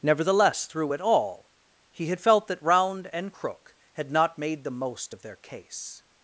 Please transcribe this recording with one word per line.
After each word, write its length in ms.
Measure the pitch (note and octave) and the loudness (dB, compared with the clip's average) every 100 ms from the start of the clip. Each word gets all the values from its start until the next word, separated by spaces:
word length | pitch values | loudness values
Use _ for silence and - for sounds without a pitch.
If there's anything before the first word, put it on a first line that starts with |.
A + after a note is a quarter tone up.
Nevertheless, 640 | D3 D3+ E3 G3 G3 - | 2 2 4 4 4 2
through 280 | - D#3 D3+ | -8 -4 -2
it 100 | D3 | -2
all, 480 | G3 F#3+ G#2 F2+ _ _ _ _ _ | 4 2 2 -8 _ _ _ _ _
he 160 | - D#3+ | -8 -6
had 120 | F3+ | 0
felt 280 | A3+ G#3+ G#3 | 4 4 2
that 140 | F3+ | -4
Round 460 | D#3 F3+ F#3+ F#3+ F3+ | 2 4 2 -4 -8
and 200 | E3+ G3 | -10 -10
Crook 440 | - C3 F#2 _ _ _ | -8 -8 -10 _ _ _
had 180 | - C#3 | -10 -2
not 280 | D3+ E3 D#3 | 0 0 0
made 260 | D3+ D#3 | -6 -6
the 60 | C3+ | -8
most 440 | B2 C3 A2+ - | -6 -8 -8 -14
of 80 | G#2 | -14
their 160 | A2 F#2+ | -16 -18
case. 680 | - A#2 - - - - _ _ | -16 -18 -16 -16 -16 -18 _ _